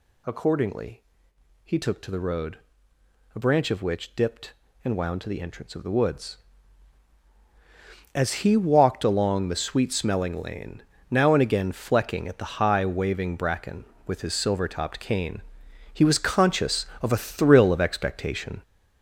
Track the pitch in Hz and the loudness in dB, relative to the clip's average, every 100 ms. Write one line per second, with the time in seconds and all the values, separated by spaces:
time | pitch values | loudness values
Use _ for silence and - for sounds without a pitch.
0 | _ _ - 113 156 156 110 - 57 117 | _ _ -12 -2 -2 0 -2 -4 -12 -16
1 | _ _ _ _ _ _ - 165 - - | _ _ _ _ _ _ -6 -4 -2 -6
2 | - 92 92 85 80 - _ _ _ _ | -6 -6 -4 -4 -6 -10 _ _ _ _
3 | _ _ _ - 120 156 139 98 92 85 | _ _ _ -2 2 2 0 -4 -2 -4
4 | - - 113 - - _ _ _ 127 101 | -8 -2 -2 -2 -20 _ _ _ -4 -2
5 | 85 90 104 98 87 - - - 92 110 | -2 -4 -6 -6 -8 -12 -14 -10 -4 0
6 | 104 73 - - _ _ _ _ - _ | 0 -2 -14 -18 _ _ _ _ -20 _
7 | _ _ _ _ _ _ _ - - - | _ _ _ _ _ _ _ -20 -20 -20
8 | _ 139 131 - 202 214 175 147 131 - | _ -2 -2 2 2 2 6 6 6 4
9 | 113 101 101 98 95 85 - 135 127 - | 0 2 2 0 -2 -4 -2 0 0 -2
10 | 107 95 92 85 85 - - - - _ | 0 0 -2 -6 -8 -10 -14 -16 -20 _
11 | _ 123 147 151 120 104 95 - - 120 | _ 2 4 4 4 2 0 -6 2 2
12 | - 90 90 - - - 107 101 95 90 | 2 -6 -8 -10 -12 -2 2 2 0 0
13 | 95 95 90 85 87 80 - - - - | -2 0 -2 -2 -4 -4 -8 -14 -16 -14
14 | - 92 85 - 107 98 90 - 78 - | -10 -6 -6 -2 -2 0 -2 -4 -8 -8
15 | - 101 82 - - - - - - - | -4 -2 -2 -8 -16 -20 -20 -20 -20 2
16 | 156 151 - - 185 - 69 - - - | 4 4 0 2 2 2 -4 -4 -8 -8
17 | 117 117 - - 147 139 98 85 87 - | -2 -2 -2 0 8 10 8 4 0 -2
18 | 67 - 76 - - 101 _ _ _ _ | -8 -6 -8 -6 -8 -12 _ _ _ _